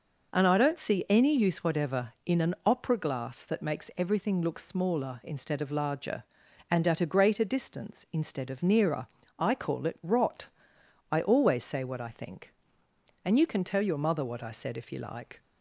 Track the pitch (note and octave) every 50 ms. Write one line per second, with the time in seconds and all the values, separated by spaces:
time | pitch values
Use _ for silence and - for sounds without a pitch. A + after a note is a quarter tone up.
0 | _ _ _ _ _ _ - F3+ F#3+ F#3 F3+ G3 B3 D4+ E4+ - - - G#3 F#3
1 | - - G3+ A3+ B3+ D4 D#4 C4 G#3+ F#3+ E3 - - E3+ D3 D3+ D3 C3 C3 B2+
2 | A#2+ A2+ _ _ _ - F3 E3+ E3 E3 F#3 _ _ G3 B3+ - - - B3 F#3+
3 | - D3+ C3 A#2+ A#2 A#2 - - - - D#3+ - - D3+ D#3 - - - - -
4 | F3+ F3 G#3 G3 - G#3 G3 F3+ E3 E3+ D#3+ - - - - F#3 F#3 F#3 F3 D3+
5 | C3+ C3+ B2 A#2+ - - D3+ C3 - - D3+ C#3 D3 C3 D3 D3 D3 C#3+ C#3+ C3
6 | - - - - - _ _ _ _ _ _ - - _ F3 E3+ D#3+ F3 D#3+ -
7 | F3 D3+ F#3 F#3+ G3 G#3+ G#3 - A3+ F#3 C4 C4+ - - - - - - - -
8 | - _ - D#3+ D3+ - - - C3 B2 - - E3+ F3+ G#3 A3+ G#3 F3 C#3+ -
9 | C#3 _ _ _ _ _ _ - D#3 F#3+ C4 - - - C#3 B2 C3 E3 - _
10 | - D#3+ G#3+ B3 A#3 - - - - - _ _ _ _ _ _ _ _ _ _
11 | _ _ D#3 D#3+ - G3 A3+ C#4+ C#4 F#3+ C3 A#2+ - - - C3+ C3 B2+ C3 B2
12 | A#2+ A#2 G#2+ - A#2 - F#2+ - - - _ _ _ _ _ _ _ _ _ _
13 | _ _ _ _ _ F3+ G#3+ C4 E4 - - F#3+ F3+ - - G3 G#3+ G3+ D#3+ C#3+
14 | D3 D#3 E3 D3 C#3 A#2+ A#2+ A#2+ A#2+ A2+ A#2 - - B2 A#2 A2+ A2+ - C3 B2+
15 | A#2 G#2 - A#2+ B2 _ - - _ _ _ _